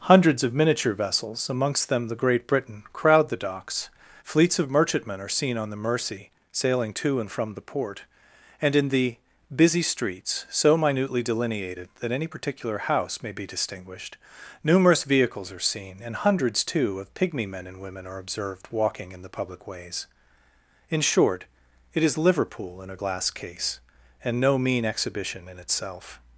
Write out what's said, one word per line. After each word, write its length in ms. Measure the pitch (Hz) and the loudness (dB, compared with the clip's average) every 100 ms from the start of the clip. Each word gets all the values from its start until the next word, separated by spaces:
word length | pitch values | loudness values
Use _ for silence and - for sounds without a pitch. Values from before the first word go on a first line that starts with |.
Hundreds 380 | - 190 165 127 | 8 8 8 4
of 80 | 131 | 0
miniature 440 | 131 160 151 123 | 2 2 2 0
vessels, 520 | 98 98 - 110 110 - | -2 -2 -2 -4 -10 -6
amongst 400 | 127 139 139 - | -2 0 -2 -2
them 200 | 127 117 | -2 -2
the 80 | |
Great 320 | 117 127 120 - | 0 2 2 2
Britain, 340 | 139 127 104 - | 0 0 -18 -16
crowd 380 | - 156 156 156 | 2 6 6 6
the 80 | 113 | -2
docks; 540 | 98 95 - - - _ - - | -6 -8 -8 -10 -10 _ -20 -20
fleets 340 | - 151 175 - | -2 4 4 2
of 140 | 143 | 2
merchantmen 480 | 139 160 156 - 95 | 2 2 0 -4 -10
are 80 | 101 | -6
seen 300 | - 139 117 | -4 -2 -2
on 140 | 107 | -4
the 60 | 104 | -4
Mersey, 540 | 110 120 - 98 - _ _ | -2 -2 -4 -10 -14 _ _
sailing 400 | - 135 127 110 | -4 0 0 -2
to 260 | 101 151 131 | -2 -2 -2
and 100 | 104 | -4
from 240 | - 110 | -4 -6
the 80 | 104 | -6
port; 420 | - 143 110 101 - _ _ _ - _ | -8 -6 -6 -8 -18 _ _ _ -20 _
and 160 | 147 143 | 2 4
in 120 | 143 | 4
the 280 | 131 127 113 _ _ _ | 2 2 -2 _ _ _
busy 280 | 131 165 170 | 4 4 4
streets, 640 | 160 - 110 92 - - - | -2 -2 -4 -4 -8 -8 -6
so 280 | - 151 160 | 4 6 6
minutely 440 | 151 135 135 123 | 4 2 0 -2
delineated 680 | 117 113 120 107 92 90 90 _ | 0 0 0 -2 -6 -8 -12 _
that 140 | 117 | -4
any 160 | 131 165 | -2 -4
particular 500 | 147 - 131 117 104 | -4 -6 -4 -4 -4
house 440 | - 143 90 - | 0 0 -2 -6
may 100 | 113 | -8
be 140 | 98 98 | -10 -8
distinguished, 720 | 92 - 95 92 92 - - - - - - | -6 -8 -8 -14 -14 -14 -18 -20 -20 -20 -6
numerous 400 | 151 180 180 160 | 4 6 6 4
vehicles 480 | 139 139 120 - 92 | 4 4 4 0 -12
are 80 | 92 | -6
seen, 420 | - 107 95 95 | -4 -4 -10 -12
and 120 | 117 110 | -10 0
hundreds, 460 | 208 196 127 - | 2 4 2 0
too, 380 | - 160 117 95 | -2 0 0 0
of 140 | 98 | -8
pygmy 340 | - 185 147 101 | -2 -2 0 -4
men 180 | 95 92 | -6 -10
and 140 | 95 | -12
women 240 | 98 95 | -12 -10
are 140 | 92 95 | -10 -10
observed 480 | 95 - 101 95 - | -8 -4 -4 -6 -6
walking 420 | 113 107 - 90 | 0 0 0 -12
in 100 | 92 | -12
the 80 | 92 | -12
public 360 | - 92 90 - | -8 -8 -8 -12
ways. 400 | 92 87 - - _ _ _ _ _ _ _ _ | -12 -10 -12 -12 _ _ _ _ _ _ _ _
In 100 | 160 | -2
short; 460 | 151 - 127 92 - _ _ _ _ | 2 4 4 2 -10 _ _ _ _
it 80 | 160 | 0
is 160 | 156 147 | 0 4
Liverpool 640 | 170 170 117 - 92 90 | 2 2 -2 -4 -12 -10
in 80 | 95 | -12
a 100 | 95 | -4
glass 320 | 98 92 - | -4 -2 -4
case, 480 | - 92 87 - - _ _ _ _ | -6 -12 -8 -8 -8 _ _ _ _
and 160 | 123 120 | -4 2
no 180 | 135 135 | 2 2
mean 280 | 127 123 113 | 2 0 0
exhibition 600 | 104 117 101 95 95 87 | -2 -6 -6 -8 -10 -14
in 120 | 90 | -16
itself. 600 | 87 - 101 92 - - _ | -6 -6 -6 -12 -16 -20 _